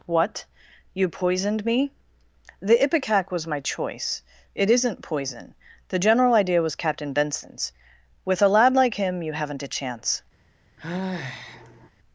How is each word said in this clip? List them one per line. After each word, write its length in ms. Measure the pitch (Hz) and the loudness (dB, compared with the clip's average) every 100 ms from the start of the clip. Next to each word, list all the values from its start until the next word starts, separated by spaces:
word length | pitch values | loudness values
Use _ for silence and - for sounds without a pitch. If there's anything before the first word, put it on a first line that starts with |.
| - | 2
"What? 360 | 165 175 - - _ - - _ | 2 2 -2 -16 _ -20 -20 _
You 140 | 185 185 | -2 -2
poisoned 540 | - 180 185 196 214 | 0 0 0 -2 -2
me?" 280 | 214 233 277 _ _ _ _ _ - _ | 0 0 -2 _ _ _ _ _ -20 _
"The 240 | 196 233 | 4 4
ipecac 460 | 277 311 214 208 180 | 6 0 2 0 0
was 160 | 180 | -6
my 140 | 160 147 | -4 -4
choice. 640 | 139 - 131 - - - _ - _ | -4 -4 -6 -6 -8 -8 _ -20 _
It 160 | - 196 | -2 2
isn't 320 | 240 247 190 | 2 2 -4
poison. 500 | - 151 135 120 - - - - _ | -4 -4 -4 -10 -18 -20 -20 -20 _
The 100 | 185 | 0
general 340 | 196 233 247 | 2 4 4
idea 300 | 226 185 175 | 4 4 2
was 100 | 160 | 0
Captain 400 | - 160 151 147 | -2 -4 -2 -2
Benson's. 580 | 139 151 - - - - _ _ _ _ _ | 0 0 -4 -12 -10 -10 _ _ _ _ _
With 160 | - 185 | -2 2
a 60 | 202 | 4
lad 260 | 208 247 | 6 6
like 220 | 262 254 | 4 2
him 260 | - 190 180 | 0 -4 -4
you 120 | 160 | -6
haven't 280 | 151 147 143 | -6 -6 -6
a 60 | 139 | -6
chance." 560 | - 131 120 - - _ _ _ _ _ _ 160 180 190 180 135 - - - - - - _ _ | -6 -6 -6 -6 -6 _ _ _ _ _ _ -8 -6 -6 -6 -8 -12 -16 -20 -20 -20 -20 _ _